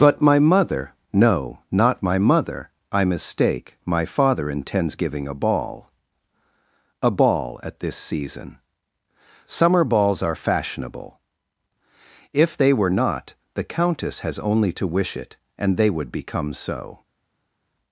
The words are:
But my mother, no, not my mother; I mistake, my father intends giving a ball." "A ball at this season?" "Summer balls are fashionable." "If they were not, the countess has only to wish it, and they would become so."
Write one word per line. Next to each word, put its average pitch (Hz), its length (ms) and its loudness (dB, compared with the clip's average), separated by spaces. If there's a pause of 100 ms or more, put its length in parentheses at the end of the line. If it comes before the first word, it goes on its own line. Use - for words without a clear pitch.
But 147 180 4
my 147 200 4
mother, 147 560 2 (180)
no, 87 460 2 (100)
not 113 320 2
my 95 160 0
mother; 98 540 0 (200)
I 101 140 0
mistake, 87 800 -2
my 85 180 -2
father 92 460 0
intends 73 460 -4
giving 71 320 -6
a 71 80 -8
ball." 69 560 -4 (1120)
"A 123 80 2
ball 80 500 0
at - 200 -12
this 80 160 -6
season?" 69 600 -8 (880)
"Summer 170 380 4
balls 104 400 4
are 82 100 0
fashionable." 65 880 -6 (1120)
"If 156 260 2
they 135 160 4
were 98 220 2
not, 98 400 -2 (220)
the 95 80 -2
countess 165 560 -2
has 78 180 -6
only 104 360 0
to - 120 -4
wish 90 320 -2
it, 65 200 -14 (200)
and 98 200 0
they 107 120 4
would 76 220 -4
become 76 420 -6
so." 62 460 -10 (920)